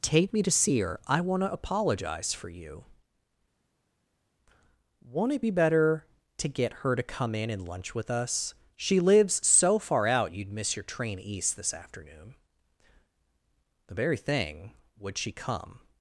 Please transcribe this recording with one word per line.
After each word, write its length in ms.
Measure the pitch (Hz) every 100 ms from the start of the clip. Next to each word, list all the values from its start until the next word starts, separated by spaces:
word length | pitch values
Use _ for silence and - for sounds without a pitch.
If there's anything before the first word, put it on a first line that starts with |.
Take 320 | - 156 196
me 80 | 220
to 80 | 196
see 280 | - - 131
her. 200 | 92 - -
I 140 | 147
want 200 | 180 185
to 80 | 190
apologize 800 | - - 196 196 98 85 80 -
for 160 | - 90
you." 360 | 87 78 73 - - _ _ _ _ _ _ _ _ _ _ _ _ _ _ _ _ _ _ _ _
"Won't 300 | 120 135 233
it 100 | 285
be 120 | 226
better 540 | 185 160 160 156 156 _ _ _ -
to 100 | 151
get 320 | 131 120 -
her 160 | 135 127
to 60 |
come 320 | - - 120
in 160 | 107 113
and 180 | 104 87
lunch 260 | 90 95
with 160 | 117 -
us? 440 | 120 123 - - - _
She 260 | - - 190
lives 460 | 175 208 202 - -
so 320 | - 175 214
far 280 | - 135 107
out 280 | 123 92
you'd 180 | 90 98
miss 240 | 104 104 -
your 80 |
train 360 | - - 113 95
east 360 | 101 98 - -
this 160 | -
afternoon." 640 | 82 - - 73 78 107 135 _ _ _ _ _ _ _ _ _ _ _ _ _ _ _
"The 60 |
very 220 | 98 143 131
thing. 560 | - 143 78 76 101 - _ _
Would 200 | 98 98
she 120 | 113
come?" 520 | - - 113 - - _ _